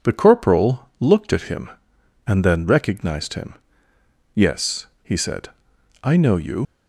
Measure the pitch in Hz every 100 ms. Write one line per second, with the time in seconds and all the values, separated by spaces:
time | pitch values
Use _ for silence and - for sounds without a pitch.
0 | - - 208 240 - 85 107 127 - _
1 | 127 208 - 95 - - - - _ _
2 | _ _ - 98 90 82 82 147 - 95
3 | 90 76 - - - - _ _ _ _
4 | _ _ _ - 92 - - - - _
5 | _ 90 - - - _ _ _ _ _
6 | 135 175 147 90 76 92 135 _